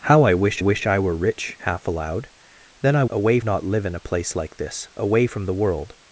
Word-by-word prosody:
"How 150 +1 +8
I 120 - +6
wish 100 +1 +1
wish 100 +3 +1
I 95 0 +4
were 95 -3 0
rich!" 85 +3 -2
half - - -4
aloud; 80 -2 -4 0.5
"then 140 +1 +4
I 140 -2 +4
away 115 +3 +3
not 100 -3 -1
live 100 +1 -1
in 90 -2 -4
a 85 - -9
place 85 -1 -3
like - - -6
this, - - -7
away 115 +4 +3
from 105 -5 -4
the 95 - -2
world. 105 +3 -2
100 Hz, 225 wpm, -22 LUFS, 90-115 Hz, 0.5 s, How